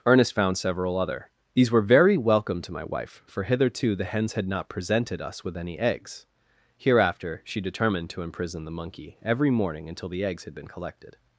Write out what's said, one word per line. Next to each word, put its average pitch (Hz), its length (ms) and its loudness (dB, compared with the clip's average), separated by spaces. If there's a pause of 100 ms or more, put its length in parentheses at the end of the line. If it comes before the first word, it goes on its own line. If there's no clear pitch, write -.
Ernest 123 280 6
found 95 240 0
several 90 400 -2
other. 78 320 -4 (240)
These 123 180 4
were 117 100 6
very 151 360 6
welcome 107 460 2
to - 80 -12
my 78 120 -8
wife, - 440 -8
for - 160 -6
hitherto 123 520 2
the 92 80 -6
hens 110 300 -4
had 98 140 -4
not 95 220 -6
presented 104 520 -2
us - 220 -12
with 87 120 -8
any 85 220 -8
eggs. - 480 -4 (500)
Hereafter 90 680 0
she - 180 -8
determined 92 500 -2
to 90 120 -8
imprison 85 420 -8
the 78 60 -10
monkey 82 520 -12
every 131 280 2
morning 82 360 0
until 85 220 -10
the 90 160 -4
eggs 90 200 -6
had 76 100 -16
been 71 120 -12
collected. - 520 -12 (220)